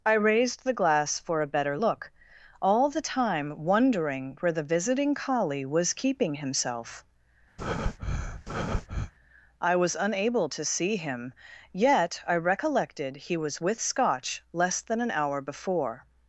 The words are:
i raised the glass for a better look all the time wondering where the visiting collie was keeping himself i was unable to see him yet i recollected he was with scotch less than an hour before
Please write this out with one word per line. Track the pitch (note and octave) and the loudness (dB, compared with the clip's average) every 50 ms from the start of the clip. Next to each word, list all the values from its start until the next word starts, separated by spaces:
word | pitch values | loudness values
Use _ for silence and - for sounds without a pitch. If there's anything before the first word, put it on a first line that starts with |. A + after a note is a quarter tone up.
| _ | _
i | A3 A3 | 4 4
raised | G#3+ G#3 G#3+ G#3+ A3+ B3+ B3 - - - | 4 4 4 4 4 4 2 -2 -4 -2
the | B3+ B3 | -2 0
glass | - F#3+ E3 D3+ D3+ D3+ D3 - - | 2 4 4 6 4 4 0 -2 -6
for | - - E3 D#3 D3+ | -2 -2 0 0 0
a | |
better | C#3+ - D3 C#3 C#3+ C#3+ | 0 0 0 0 0 0
look | D3+ A3+ G#3 - - - - _ - - - - - - - - - | 2 2 0 0 -2 -8 -18 _ -20 -20 -20 -20 -20 -20 -20 -10 0
all | - F#3+ G3+ A#3 C4+ D4 | 2 4 4 6 4 2
the | C#4 D#4+ | 2 -2
time | - - - C4 B3 A3 F3+ D3+ C#3+ D3 D3+ | -4 -2 -2 0 0 0 0 0 -2 -4 -6
wondering | D#3+ D3+ E3 G3 G#3+ B3+ C4+ A#3 F3+ D#3+ D3 C3+ C3+ C3 C3+ C3+ - | -4 0 2 4 6 6 4 4 2 0 0 -2 -4 -6 -8 -8 -2
where | - F3 | -2 0
the | D#3+ E3 | 0 0
visiting | D3+ C#3+ E3 E3+ F3 A#3+ C4 C4 C#4+ C#4+ C#4+ | -2 0 0 0 2 0 0 2 2 0 0
collie | - - - C4 A#3+ G3+ D3+ C#3 C#3+ C3+ | -2 -2 -2 0 2 2 0 0 -2 -4
was | C3+ D3 E3 F3 E3+ - | 0 0 2 2 0 -2
keeping | - - C4+ C4+ - - E3 C#3+ | 0 -2 -2 0 0 0 -2 0
himself | C#3+ D3 C3 C3 - - C3 A#2+ A#2 A#2 - - - - _ _ _ _ _ _ _ _ _ _ - - - - - - - - - - - - - - - - - - - - - - - - - - - - - - - _ _ _ _ _ - _ _ _ _ | -4 -4 -4 -2 -2 -2 -2 -4 -6 -8 -10 -14 -16 -18 _ _ _ _ _ _ _ _ _ _ -10 -6 -6 -4 -2 -2 -4 -4 -4 -6 -4 -4 -4 -4 -6 -10 -12 -12 -8 -6 -6 -4 -2 -2 -4 -4 -4 -6 -6 -6 -6 _ _ _ _ _ -20 _ _ _ _
i | - F3 F3 | 0 2 2
was | F3+ F3+ E3+ - D#3+ | 2 2 0 0 -2
unable | G3 G#3 A3 F#3+ G3 A#3+ A#3 A#3 F3 C3 | -2 -2 0 0 -2 0 0 0 -2 -2
to | - - | -4 -6
see | D3+ - - - - G3 A3+ | -6 -4 -2 -2 -2 -2 -2
him | F#3+ D#3+ D3 B2+ A#2+ A#2+ C3 - _ - - - - - _ | -2 -4 -6 -6 -6 -8 -12 -14 _ -20 -20 -20 -20 -20 _
yet | - F#3 A3 C4+ C#4+ G#3 E3+ F3 - - - | -2 2 4 4 6 4 2 0 -2 -8 -2
i | - F3 | 0 0
recollected | E3+ E3 F3 G3 - - D#4 C#4+ A3+ E3 - _ - D3 C3+ C3+ | 2 2 2 0 2 0 0 2 0 0 -2 _ -6 -6 -6 -6
he | D3 - - F3 E3 | -10 -6 -4 -2 -2
was | D#3 D3 C#3 - | -2 -4 -4 -2
with | E3 F3+ A3+ - | -2 -2 -2 -2
scotch | - - - - B3+ G3 C#3 B2+ - - - - _ _ | -4 -4 0 2 2 2 2 0 -4 -8 -10 -10 _ _
less | - E3 F3 F#3 F#3 - | -2 0 0 0 0 -6
than | - - A3+ A3+ | -4 -4 -2 -2
an | A#3+ A#3 | -2 -2
hour | - D3+ D3 C#3+ C#3+ C#3 | 0 0 -2 0 -2 -4
before | C#3 D3 C#3 - - G3 F#3 E3+ C#3 A2+ A#2 - - _ _ _ _ | -6 -8 -12 -8 -4 -2 -2 0 -2 -2 -6 -8 -16 _ _ _ _